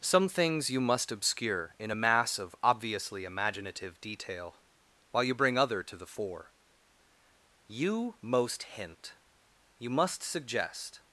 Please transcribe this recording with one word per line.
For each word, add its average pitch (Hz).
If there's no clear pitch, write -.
Some 185
things 160
you 131
must 123
obscure 101
in 107
a 104
mass 113
of 92
obviously 110
imaginative 95
detail, 92
while 120
you 127
bring 127
other 120
to -
the 90
fore. 90
You 208
most 123
hint. -
You 120
must 165
suggest. 117